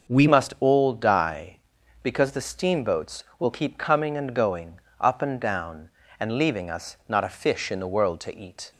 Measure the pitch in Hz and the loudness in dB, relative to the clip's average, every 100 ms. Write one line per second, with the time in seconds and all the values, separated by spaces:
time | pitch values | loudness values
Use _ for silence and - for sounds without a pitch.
0 | - 127 147 143 - - 135 139 135 110 | 2 4 8 6 4 0 2 4 2 2
1 | 113 98 80 76 76 - _ _ _ - | 4 4 2 -4 -12 -20 _ _ _ -6
2 | 135 - 135 135 - - 185 170 110 82 | -4 0 0 -2 -10 -4 -2 0 0 -2
3 | 76 - - _ 120 - 147 - - 151 | -4 -14 -18 _ -4 -2 -6 -4 0 0
4 | 151 147 139 123 107 87 82 85 _ _ | 0 -4 -4 0 0 0 -10 -18 _ _
5 | 123 127 143 127 113 95 82 80 80 _ | 0 0 -4 -2 -2 -4 -6 -12 -18 _
6 | _ - 107 120 160 107 87 82 - - | _ -8 -4 0 0 -2 -6 -8 -10 -18
7 | - 104 95 - 156 - - 95 92 101 | -2 -2 -2 -2 -2 -2 -4 -6 -2 0
8 | 101 85 - - 95 - - | 0 -2 -12 -14 -18 -16 -18